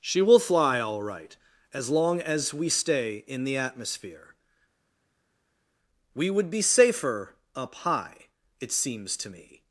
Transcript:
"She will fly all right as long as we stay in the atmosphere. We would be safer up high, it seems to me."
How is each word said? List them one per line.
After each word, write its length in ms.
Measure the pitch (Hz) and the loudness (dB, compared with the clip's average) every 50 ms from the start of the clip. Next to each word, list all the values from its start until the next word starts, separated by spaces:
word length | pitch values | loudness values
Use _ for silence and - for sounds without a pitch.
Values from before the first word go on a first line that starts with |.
| - | -6
"She 180 | - - 180 | -2 0 2
will 180 | 190 214 240 233 | 8 8 8 8
fly 400 | 233 - 180 165 151 135 127 123 | 8 4 4 4 4 4 2 0
all 240 | 113 110 107 104 104 | -2 -2 -4 -6 -6
right 340 | 104 98 82 80 - - _ _ _ _ _ _ _ - | -8 -8 -10 -14 -18 -20 _ _ _ _ _ _ _ -10
as 160 | 139 123 117 | -8 -4 0
long 300 | 147 156 165 170 175 175 | 0 2 2 2 0 -2
as 340 | - 160 156 151 139 - 147 | -2 -2 -2 -2 -2 -4 -4
we 140 | 147 170 | -4 -2
stay 560 | 160 - - - 170 156 135 117 110 104 107 - | -2 -2 -2 0 0 0 0 -2 -4 -6 -10 -10
in 180 | - 135 127 131 | -10 -8 -6 -4
the 100 | 135 135 | -4 -2
atmosphere. 800 | 135 131 127 - 123 113 - - - - 95 82 78 - - _ _ _ _ _ _ _ _ _ _ _ _ _ _ _ _ _ _ _ _ _ _ _ _ _ _ _ _ _ _ _ _ _ _ _ _ _ | -2 -4 -6 -8 -8 -10 -10 -10 -10 -12 -16 -16 -18 -20 -20 _ _ _ _ _ _ _ _ _ _ _ _ _ _ _ _ _ _ _ _ _ _ _ _ _ _ _ _ _ _ _ _ _ _ _ _ _
We 160 | - 160 190 | -4 -2 0
would 200 | 196 202 202 165 | 0 0 0 0
be 120 | 180 220 | -2 -2
safer 760 | 202 - - 254 247 240 - - - 131 113 104 95 - - _ _ _ _ | 0 2 6 6 6 6 4 -2 -4 -4 -4 -4 -8 -12 -16 _ _ _ _
up 200 | 135 127 - - | -10 -10 -10 -12
high, 520 | - - 175 160 123 - - - - - _ _ _ _ _ _ _ | -6 -2 -2 -2 -2 -2 -8 -16 -20 -20 _ _ _ _ _ _ _
it 120 | 131 120 | -8 -6
seems 440 | - - - 139 117 107 101 92 - | -4 -4 -4 -4 -6 -8 -8 -10 -10
to 120 | - - | -10 -10
me." 320 | 107 92 85 80 _ - _ _ _ | -14 -14 -18 -20 _ -20 _ _ _